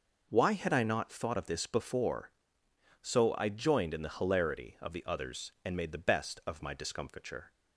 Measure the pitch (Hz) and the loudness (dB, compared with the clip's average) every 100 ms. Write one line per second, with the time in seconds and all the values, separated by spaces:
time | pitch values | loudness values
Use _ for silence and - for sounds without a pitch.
0 | _ _ _ 110 165 208 185 139 113 110 | _ _ _ 4 4 2 2 2 2 0
1 | - - 117 107 - 85 - 117 - 127 | -4 -6 -2 -2 -2 -4 0 -2 0 0
2 | 104 60 - _ _ _ _ _ _ _ | 0 -2 -8 _ _ _ _ _ _ _
3 | - 127 113 - 107 104 151 139 85 78 | 0 4 4 4 -2 0 2 4 2 -2
4 | 78 - 95 95 82 69 57 - - 85 | -6 -2 2 4 4 0 -10 -10 -8 -6
5 | - 80 64 62 - _ 95 90 82 78 | -4 -4 -4 -8 -12 _ -4 -2 -4 -2
6 | - 87 - - - 85 73 71 73 - | 2 2 0 -8 -8 -8 -8 -6 -8 -6
7 | 69 - - 64 - _ _ | -8 -10 -12 -12 -12 _ _